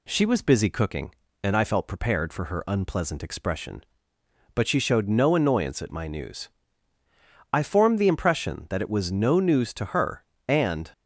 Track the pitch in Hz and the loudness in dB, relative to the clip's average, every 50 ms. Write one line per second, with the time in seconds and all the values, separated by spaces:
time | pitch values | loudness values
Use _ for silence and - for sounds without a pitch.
0 | _ - - - 208 214 247 - - - 135 107 110 95 - - 110 - - 73 | _ -8 0 0 2 2 2 0 4 4 4 4 4 0 2 0 -2 -2 -2 -8
1 | 69 71 - _ _ _ _ _ - 101 98 107 107 - 110 95 - - 101 - | -8 -10 -14 _ _ _ _ _ -2 0 0 0 0 2 0 -2 -2 -2 -8 -6
2 | - 120 107 80 80 80 - - 87 - 92 85 - - 101 98 92 - - 95 | -2 -2 0 -2 -2 -4 -6 -8 -8 -6 -6 -6 -4 -4 -4 -4 -4 -4 -4 -4
3 | 82 - - 71 - 82 - - - 92 80 - - - 50 52 - _ _ _ | -4 -4 -6 -8 -8 -10 -12 -6 -6 -6 -6 -6 -8 -12 -14 -16 -16 _ _ _
4 | _ _ _ _ _ _ _ _ _ _ _ 117 113 - - 139 - - 127 113 | _ _ _ _ _ _ _ _ _ _ _ -2 -2 0 0 0 2 2 2 2
5 | 104 98 107 113 131 151 175 170 151 143 131 107 78 67 67 - - - - 82 | 2 2 2 2 4 4 4 4 4 4 2 2 0 -2 -6 -8 -10 -8 -8 -8
6 | 82 78 76 78 65 55 - - - - _ _ _ _ _ _ _ _ _ _ | -8 -6 -8 -8 -8 -10 -12 -14 -16 -16 _ _ _ _ _ _ _ _ _ _
7 | _ _ _ _ _ _ _ - - _ - 147 147 - - 202 214 226 226 208 | _ _ _ _ _ _ _ -20 -6 _ 0 0 0 2 4 4 6 6 4 4
8 | 208 190 165 - - 180 160 - - - 69 - 78 - 92 95 - - 107 104 | 4 4 2 4 2 2 2 2 -2 -6 -6 -8 -8 -6 -4 -4 -2 0 0 -2
9 | 92 85 95 98 107 123 156 185 190 180 156 131 120 - - - 107 - - 180 | 0 0 0 0 2 2 4 4 4 4 2 2 2 -2 -4 -8 -8 -4 -2 -2
10 | 110 - - - _ _ _ _ _ - 139 156 131 98 82 78 82 - - _ | -2 -2 -4 -12 _ _ _ _ _ 0 2 2 2 0 0 -4 -6 -10 -14 _
11 | _ | _